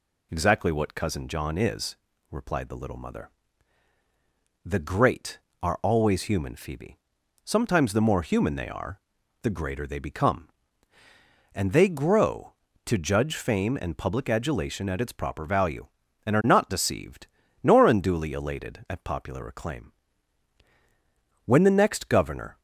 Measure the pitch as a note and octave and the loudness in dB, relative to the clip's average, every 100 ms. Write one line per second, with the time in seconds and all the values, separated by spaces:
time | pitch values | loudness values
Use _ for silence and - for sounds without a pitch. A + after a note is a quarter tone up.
0 | _ _ _ E2 F#2+ G#2+ F2+ D2+ D2+ - | _ _ _ 0 2 4 2 -2 -4 -4
1 | E2 D2+ C2 E2 D2+ D#2+ A2+ G#1 - - | -6 -6 -6 -4 -4 -2 -2 -2 -10 -12
2 | _ _ _ C#2+ - D2+ B1+ B1+ B1+ A#1+ | _ _ _ -14 -6 -6 -6 -12 -12 -12
3 | B1 A1+ - _ _ _ _ _ _ _ | -12 -14 -18 _ _ _ _ _ _ _
4 | _ _ _ _ _ _ F2+ F#2+ D2+ F#2 | _ _ _ _ _ _ -4 -4 -2 2
5 | B2 E2 - - _ _ F2 - - A3+ | 2 2 -12 -16 _ _ -4 -2 0 2
6 | A3 - - G2 C2 - - A#1+ A1 - | 4 2 0 -2 -2 -10 -14 -14 -16 -20
7 | _ _ _ _ - G#3+ A#3+ F3 B2+ G#2+ | _ _ _ _ -4 -2 2 2 2 2
8 | A2 F#2+ - A3+ A#2+ C#2 G2 - G1+ G2 | 4 2 2 0 0 -2 -8 -10 -12 -14
9 | _ _ _ _ A#2 E2+ D2 C2+ C#2+ D2 | _ _ _ _ -6 -4 -6 -6 -8 -8
10 | C#2+ - C3+ D2+ - _ _ _ _ _ | -10 0 0 0 -10 _ _ _ _ _
11 | - _ _ _ _ G2 G2 B2 G3 D3 | -20 _ _ _ _ -4 2 4 4 2
12 | D3+ G#3+ F#2 A1 - _ _ _ - G#2+ | 2 4 2 -2 -14 _ _ _ -2 -2
13 | D2+ G2+ D3+ - - G2+ G2+ C#3 F2 D#2 | 2 2 2 -4 -2 0 0 -2 -6 -4
14 | G2 A2 - A2+ C#3+ B2 C#2+ - G2+ F#2 | -2 -2 -2 -2 0 -2 -4 -6 -4 -4
15 | E2+ - C#2+ C#2+ D#2 G2 F2+ B1+ - _ | -6 -4 -8 -6 -2 0 0 -2 -14 _
16 | _ _ - G#2+ A2+ G3 - F#2 - G#1+ | _ _ -2 0 4 2 2 -4 -4 -6
17 | - - - _ _ _ C3+ A#3+ A3+ G3 | -12 -18 -20 _ _ _ 6 8 8 4
18 | A#2+ E2+ D#2 C#2 C#2+ C#2+ - - - F#2+ | 2 -2 -2 -6 -6 -8 -10 -16 -10 -10
19 | - C#2 - C2 A1+ - F2 B1+ A1 _ | -6 -8 -8 -12 -12 -10 -10 -10 -14 _
20 | _ _ _ _ _ _ _ _ _ _ | _ _ _ _ _ _ _ _ _ _
21 | _ _ _ _ - C3+ G3 G3 G#3 - | _ _ _ _ 4 6 6 6 4 0
22 | - G#2+ D#2 C2+ G#1+ - | 2 2 2 -6 -10 -14